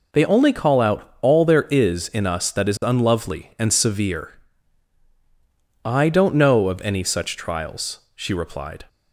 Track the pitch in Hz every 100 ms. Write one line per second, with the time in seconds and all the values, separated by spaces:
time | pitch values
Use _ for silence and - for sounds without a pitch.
0 | _ 147 151 214 285 247 156 135 110 104
1 | - _ 127 160 165 156 - 143 101 87
2 | - 110 95 87 - - 101 98 110 123
3 | 113 117 - 78 - - 110 - 117 104
4 | 101 82 - - _ _ _ _ _ _
5 | _ _ _ _ _ _ _ _ 110 131
6 | 156 170 190 147 143 120 95 90 107 98
7 | 90 90 - - - 82 78 - - -
8 | _ - - 90 82 - 69 - - _
9 | _